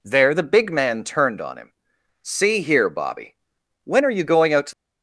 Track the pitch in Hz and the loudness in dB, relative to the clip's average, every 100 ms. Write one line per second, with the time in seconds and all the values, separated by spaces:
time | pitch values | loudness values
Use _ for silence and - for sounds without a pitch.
0 | 104 135 135 156 156 208 214 156 131 113 | 0 2 4 2 2 2 2 -2 -2 -4
1 | 110 156 135 98 71 62 57 _ _ _ | -6 -2 -2 -2 -12 -12 -20 _ _ _
2 | _ _ - - 202 220 151 143 98 76 | _ _ -12 -2 0 -2 0 2 2 -2
3 | 69 57 55 _ _ _ _ _ - 214 | -8 -8 -16 _ _ _ _ _ -2 0
4 | 277 202 156 165 160 147 143 - _ _ | 0 -2 2 2 4 2 -2 -16 _ _